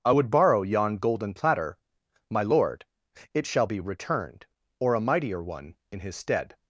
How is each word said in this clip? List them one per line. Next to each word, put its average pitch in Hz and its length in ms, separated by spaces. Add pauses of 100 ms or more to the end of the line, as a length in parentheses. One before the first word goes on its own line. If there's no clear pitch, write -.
"I 123 100
would 135 180
borrow 143 320
yon 104 360
golden 104 360
platter, 95 460 (520)
My 107 140
Lord. 104 420 (480)
It 151 140
shall 120 180
be 104 160
returned, 92 680 (340)
or 123 140
a 113 60
mightier 117 420
one 80 340 (160)
in 98 100
his 95 160
stead." - 380 (140)